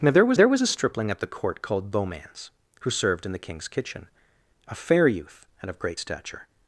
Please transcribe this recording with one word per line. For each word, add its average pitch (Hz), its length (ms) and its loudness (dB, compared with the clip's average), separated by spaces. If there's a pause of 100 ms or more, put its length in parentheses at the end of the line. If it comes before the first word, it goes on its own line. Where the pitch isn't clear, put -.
Now, 147 60 6
there 170 160 8
was 247 140 4
there 214 160 8
was 262 140 2
a 254 80 2
stripling 113 420 -2
at 98 80 -4
the - 80 -6
court - 360 -6
called 98 280 -2
Beaumains, 92 600 -6 (320)
who 127 80 -2
served 95 360 0
in 95 60 -6
the 92 80 -6
king's 80 260 -12
kitchen, - 400 -8 (640)
a - 80 -12
fair 165 320 4
youth 87 360 -4 (160)
and 98 80 -10
of 90 120 -12
great 87 200 -4
stature. - 520 -10 (180)